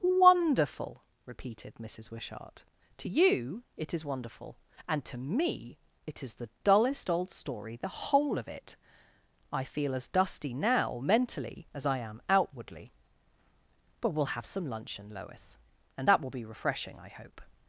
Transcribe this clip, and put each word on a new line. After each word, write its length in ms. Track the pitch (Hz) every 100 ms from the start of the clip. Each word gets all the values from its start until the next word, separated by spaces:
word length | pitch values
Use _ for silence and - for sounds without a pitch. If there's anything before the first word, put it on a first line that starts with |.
"Wonderful!" 1000 | 359 370 359 359 339 214 143 - - 123 _ _ -
repeated 520 | 120 123 113 113 -
Missus 300 | 113 - 107
Wishart. 560 | 113 - 113 - - - _ _ -
"To 120 | 185
you 520 | 226 370 160 120 214 _ -
it 160 | 156
is 100 | 165
wonderful. 540 | 151 131 117 - 110 - _ - -
And 160 | 151
to 100 | -
me 600 | 123 135 226 339 113 117 - _ _ -
it 160 | -
is 100 | 127
the 160 | - 117 _
dullest 440 | - 202 247 277 -
old 220 | 170 180
story, 460 | - - 113 107
the 200 | 117 185
whole 440 | - - 285 294 170
of 80 | 107
it. 280 | 80 - - _ - _ _ _ _ _
I 100 | 143
feel 300 | 131 - 143
as 140 | 131 -
dusty 480 | 180 190 - 143
now, 420 | 123 208 247 113 120
mentally, 680 | 139 226 247 - 113 - -
as 140 | 147
I 140 | 143 131
am 200 | 110 107 -
outwardly. 640 | 196 175 135 - 80 - _ _ _ _ _ _ _ _ _ _ _
But 160 | 214
we'll 180 | 151 143
have 140 | 117 -
some 180 | 196
luncheon, 460 | 160 113 110 - 101
Lois, 480 | 104 90 - - - _ _ _
and 120 | - 135
that 160 | 196
will 80 | 131
be 160 | 127 110
refreshing, 520 | 110 151 127 - 87
I 120 | 92
hope." 320 | - 117 - - _